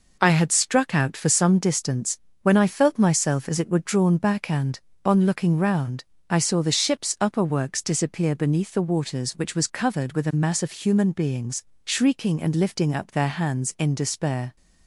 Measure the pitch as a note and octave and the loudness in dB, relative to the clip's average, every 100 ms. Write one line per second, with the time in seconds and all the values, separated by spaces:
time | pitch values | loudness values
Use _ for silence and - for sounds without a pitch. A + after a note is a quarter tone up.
0 | _ _ F3+ D#3+ E3 - - C4 C4 D#3+ | _ _ 4 4 2 0 2 0 2 0
1 | C3+ - D#3+ - F3 F#3 F3+ D#3 - B2+ | 0 -2 -2 2 4 4 2 -2 -2 -4
2 | - - - _ F#3+ G3+ G3+ - C#4+ C4 | -4 -10 -14 _ 2 4 2 2 2 4
3 | F#3+ D#3+ D#3 C#3 D3+ D#3+ D#3+ F3 - G3+ | 2 2 0 -2 -2 -4 0 -2 0 2
4 | F3+ E3+ G#3 G3+ - D3+ C3+ C3 _ - | 2 2 0 -2 -2 -2 -2 -6 _ -4
5 | G3 G3 F#3+ F#3+ F3+ D#3+ G3 F3+ C3 B2+ | 2 4 4 2 0 2 2 0 -2 -8
6 | - _ _ E3+ - F3+ D#3 - - C#4+ | -14 _ _ -2 0 0 0 -2 -2 -2
7 | - - G#3 - E3+ D3 C3+ - - D#3+ | -4 -4 -2 0 -2 -2 -4 -6 -4 -2
8 | D#3 - E3 D3 D3+ D#3 F#3+ G3+ E3+ E3+ | -4 -2 -2 0 0 0 0 -4 0 -2
9 | D3 C3 B2+ - D#3+ E3 D#3 - B3+ D#3+ | -2 -6 -8 -6 -6 -4 -6 -2 -4 -2
10 | C3 D#3 D3+ D3+ D#3 E3+ E3+ - G#3 G3+ | -4 -2 -2 0 0 -2 -6 -4 0 2
11 | G3 E3 D3+ B2+ A#2+ B2+ - - - - | 2 0 -2 -2 -6 -10 -12 -18 -8 0
12 | C4 C4 G#3+ D#3 D#3+ D#3+ F#3+ - D#3 C#3 | 0 0 -2 0 0 0 0 0 0 -2
13 | - D3 C#3+ D3 D#3+ B2+ C3 - D#3 C#3 | -2 0 0 0 -2 -2 -6 -2 -2 0
14 | C#3 - D#3 B2+ B2 _ _ _ | -4 -4 -4 -4 -6 _ _ _